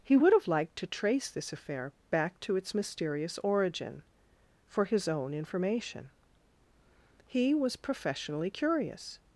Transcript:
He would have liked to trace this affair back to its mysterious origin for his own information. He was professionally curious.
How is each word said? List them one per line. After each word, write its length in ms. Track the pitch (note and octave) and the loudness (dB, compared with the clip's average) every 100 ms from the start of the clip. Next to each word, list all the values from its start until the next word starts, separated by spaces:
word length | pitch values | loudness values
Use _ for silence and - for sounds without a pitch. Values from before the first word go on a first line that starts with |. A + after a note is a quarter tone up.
He 140 | - | 6
would 180 | C4+ E4 | 6 8
have 140 | G#4 - | 6 4
liked 300 | D#3 E3 - | 0 0 -6
to 100 | F3+ | -10
trace 420 | - G#3 C4+ - | -2 0 0 -2
this 240 | - - | -8 -8
affair 400 | D3 - C#3 C3 _ _ | -10 -8 -6 -8 _ _
back 280 | E3 D#3+ _ | 0 0 _
to 160 | - F#3+ | -2 -2
its 180 | F#3 | 0
mysterious 640 | G#3 G#3 - D#3+ D3 E3 - | -4 -4 -4 -2 -2 -4 -2
origin 640 | G3+ G3+ F#3+ - - C#3 - _ _ _ _ _ _ | 0 2 2 0 -10 -10 -18 _ _ _ _ _ _
for 180 | - | -2
his 240 | G3+ G#3 E3 | 2 2 2
own 240 | D#3 C3 | -2 -2
information. 760 | D3+ D#3 F#3 F#3 A#3 - - C#3 _ _ _ _ _ _ _ _ _ _ _ _ | -4 -4 -2 0 0 -4 -12 -16 _ _ _ _ _ _ _ _ _ _ _ _
He 280 | B3+ B3+ | 0 2
was 220 | D4+ B3+ - | 2 0 -2
professionally 760 | - - D3 C3+ - D3+ F3 | -6 -4 -4 -4 -6 -4 -4
curious. 680 | - D4 E4 E3 - - - _ | -2 0 0 -2 -8 -16 -18 _